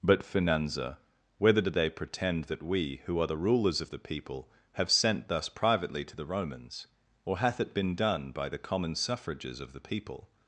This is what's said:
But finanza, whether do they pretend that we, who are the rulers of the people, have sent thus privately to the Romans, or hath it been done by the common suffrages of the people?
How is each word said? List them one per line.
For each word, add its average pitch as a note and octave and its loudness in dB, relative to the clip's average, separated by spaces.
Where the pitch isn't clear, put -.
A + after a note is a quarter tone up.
But F#2+ 6
finanza, D2+ 0
whether G#2+ 6
do F#2+ 0
they E2 2
pretend E2+ -2
that D#2 -6
we, D#2+ -2
who F2 0
are E2 2
the D#2 -2
rulers F#2+ 2
of D#2+ -6
the C#2+ -10
people, C2+ -8
have F#2 0
sent G#2 2
thus E2 -2
privately F2+ 0
to - -16
the D#2 -8
Romans, C#2+ -6
or F#2+ -2
hath A#2+ 0
it - -2
been F#2 2
done F2 0
by C#2+ -4
the C#2 -4
common E2+ -2
suffrages C#2 -6
of C2+ -10
the C#2 -14
people? - -8